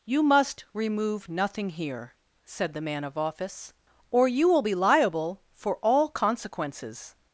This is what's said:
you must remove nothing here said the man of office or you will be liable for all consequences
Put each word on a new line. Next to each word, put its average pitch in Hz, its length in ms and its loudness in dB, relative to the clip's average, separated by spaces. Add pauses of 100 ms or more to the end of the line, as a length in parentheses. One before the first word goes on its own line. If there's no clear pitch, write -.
you 277 200 0
must 277 500 4
remove 214 560 -4
nothing 196 400 -4
here 139 460 -8 (280)
said 165 300 -6
the 151 80 -8
man 147 220 -6
of 143 160 -8
office 160 520 -6 (380)
or 247 180 4
you 269 220 2
will 320 140 4
be 202 120 0
liable 190 680 2 (100)
for - 300 -4
all 269 260 4
consequences 160 1080 -4 (180)